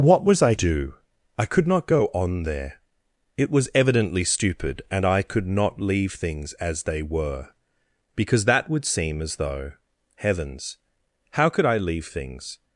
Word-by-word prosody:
What 180 +5 +7
was 200 -3 +6
I 115 - +6
do? 75 -9 -1 0.4
I - - +2
could 180 +7 +2
not 185 -3 +2
go 155 -3 +4
on 90 -1 -2
there 70 -4 -7 0.6
it 140 +3 0
was 140 -3 +3
evidently 115 -9 +3
stupid, 90 -2 0
and 95 0 -1
I 95 +1 +4
could 95 - -3
not 100 +2 0
leave 95 -1 -1
things 75 -4 -7
as 85 -1 -5
they 75 0 -3
were, 75 -4 -5 0.7
because 110 0 +1
that - - +4
would 155 -2 -2
seem 80 - -1
as 80 0 -5
though... 70 0 -6 0.5
Heavens, 80 -10 -4 0.5
how 155 +3 +4
could - - +2
I 115 - +3
leave 80 -5 -3
things 65 -2 -10
90 Hz, 165 wpm, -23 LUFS, 75-120 Hz, 0.7 s, What